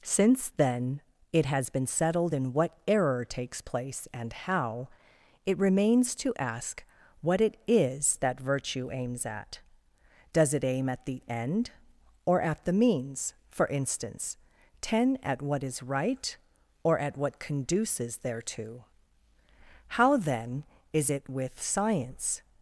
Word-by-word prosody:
Since, 250 +6 +5
then, 130 -1 +1 0.3
it 160 -3 +4
has 135 -3 0
been 130 -1 -2
settled 165 +2 +2
in 130 -3 -1
what 160 +1 +1
error 140 - +3
takes 125 +1 -7
place 125 +1 -6
and 115 -2 -8
how, 125 -5 -2 0.6
it 190 -1 +1
remains 210 +6 +5
to 255 -4 -1
ask 120 -3 -5 0.4
what 180 +6 +2
it 220 - +3
is 140 - +5
that 130 -1 0
virtue 130 -1 -2
aims 125 -2 -4
at. 105 -2 -9 0.7
Does 155 -3 +5
it 145 - 0
aim 130 0 0
at 125 - -5
the 130 -2 -6
end 135 - -2 0.5
or 180 0 +5
at 155 -3 -2
the 175 - 0
means; 180 - +2 0.2
for - - +2
instance, 140 -2 -3 0.4
ten 250 +4 +2
at 135 -1 -3
what 145 -1 -2
is 130 -1 -6
right 170 - -2 0.4
or 165 -1 +4
at 145 -1 -4
what 140 -3 -3
conduces 140 - -1
thereto? 115 -1 -7 1.0
How, 255 +5 +6
then, 130 - -2 0.3
is 150 -2 +3
it 140 -1 -3
with 130 -1 -6
science 195 - 0
140 Hz, 140 wpm, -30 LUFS, 125-180 Hz, 1.0 s, How